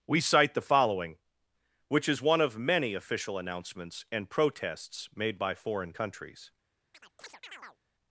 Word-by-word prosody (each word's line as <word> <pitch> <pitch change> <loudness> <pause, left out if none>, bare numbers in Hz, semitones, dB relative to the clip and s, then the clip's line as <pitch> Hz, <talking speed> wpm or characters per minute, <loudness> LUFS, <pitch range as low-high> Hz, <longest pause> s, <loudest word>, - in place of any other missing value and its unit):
We 155 +1 +4
cite 150 -2 +5
the - - 0
following, 95 - +2 0.7
which 150 +1 +1
is 140 -4 +1
one 160 +2 +5
of 135 -8 +1
many 125 - +1
official 95 +1 -5
announcements 90 -1 -9
and 105 -4 -4
protests 150 +3 -2
made 110 -1 -3
by 95 0 -2
foreign 95 -4 -6
countries. - - -10
110 Hz, 125 wpm, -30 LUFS, 90-150 Hz, 0.7 s, cite